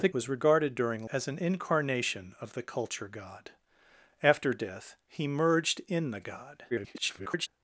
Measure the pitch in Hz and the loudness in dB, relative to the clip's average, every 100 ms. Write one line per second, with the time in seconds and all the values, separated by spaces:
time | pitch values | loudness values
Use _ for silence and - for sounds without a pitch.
0 | 190 131 120 131 151 156 147 123 120 113 | 2 2 -2 2 6 6 4 2 0 0
1 | 110 131 139 151 175 185 - 160 139 127 | -2 -4 -2 -2 0 -2 2 2 4 0
2 | 117 101 92 - 113 127 - - 113 - | 0 -4 -10 -12 -10 -8 -6 -4 -4 -6
3 | 101 104 95 98 - _ _ _ _ - | -8 -10 -14 -16 -18 _ _ _ _ -20
4 | _ _ 147 147 143 107 104 95 - - | _ _ 6 6 2 -2 -4 -6 -14 -20
5 | _ - 147 143 165 165 160 - - 170 | _ -4 -2 2 4 4 2 -4 -2 -2
6 | 151 101 95 95 135 147 - 117 101 - | -2 -4 -8 -12 -14 -20 -4 -2 -2 -4
7 | - - - 175 - _ | -6 -4 -6 -4 -6 _